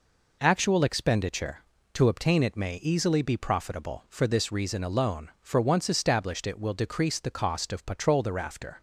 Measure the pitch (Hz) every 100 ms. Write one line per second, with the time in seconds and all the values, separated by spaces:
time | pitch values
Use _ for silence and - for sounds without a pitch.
0 | _ _ _ _ 147 185 - 185 143 -
1 | - 110 92 - 71 - _ _ _ -
2 | 123 101 160 170 120 - 95 87 151 170
3 | 175 156 143 117 - 92 - 87 80 60
4 | _ - 123 113 - 104 95 101 90 104
5 | 127 76 78 _ - 131 117 175 - 185
6 | - 117 95 85 101 98 107 95 113 -
7 | 160 - - - 95 80 - 98 - -
8 | - 147 110 92 78 - - -